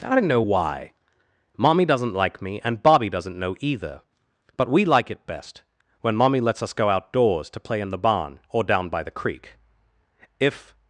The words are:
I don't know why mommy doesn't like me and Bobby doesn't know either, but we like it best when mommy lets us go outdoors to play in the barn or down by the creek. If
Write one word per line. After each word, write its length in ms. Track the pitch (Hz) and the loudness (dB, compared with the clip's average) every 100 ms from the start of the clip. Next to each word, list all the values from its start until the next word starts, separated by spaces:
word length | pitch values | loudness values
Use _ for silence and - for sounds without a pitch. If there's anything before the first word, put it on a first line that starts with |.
I 120 | - | 0
don't 120 | 262 185 | 0 2
know 140 | 123 | 2
why 540 | 107 95 80 69 - _ _ _ _ _ _ - | 2 0 0 -6 -12 _ _ _ _ _ _ 0
mommy 280 | 131 165 | 2 4
doesn't 300 | 175 135 120 | 2 0 0
like 260 | 95 92 - | 0 -2 -2
me 200 | 95 104 | -10 -6
and 200 | 117 117 | -4 2
Bobby 260 | 156 156 107 | 4 4 2
doesn't 300 | 90 92 90 | -4 -6 -6
know 180 | 92 92 | -6 -4
either, 400 | 143 123 85 67 _ _ _ _ _ - | -6 -6 -8 -12 _ _ _ _ _ -4
but 120 | 123 | 2
we 160 | 151 | 2
like 260 | 196 131 113 | 4 2 2
it 160 | 104 - | -12 -12
best 360 | 78 - - _ _ _ _ | -12 -14 -20 _ _ _ _
when 140 | 117 | -2
mommy 240 | 110 131 135 | 2 2 4
lets 240 | 117 110 | 0 -2
us 100 | 110 | -6
go 160 | - 104 | -2 0
outdoors 600 | 95 - 127 117 85 73 | 0 -2 2 2 2 -4
to 100 | - | -14
play 200 | - 110 | -6 -6
in 80 | 98 | -4
the 100 | 92 | -2
barn 400 | 110 101 76 69 _ | 0 0 -4 -12 _
or 120 | 117 | -4
down 280 | 101 98 90 | 0 0 0
by 120 | 82 | -6
the 80 | 80 | -8
creek. 440 | - 110 73 - _ _ _ _ _ _ _ _ _ | -8 -8 -8 -16 _ _ _ _ _ _ _ _ _
If 360 | 139 - - _ | -2 -2 -20 _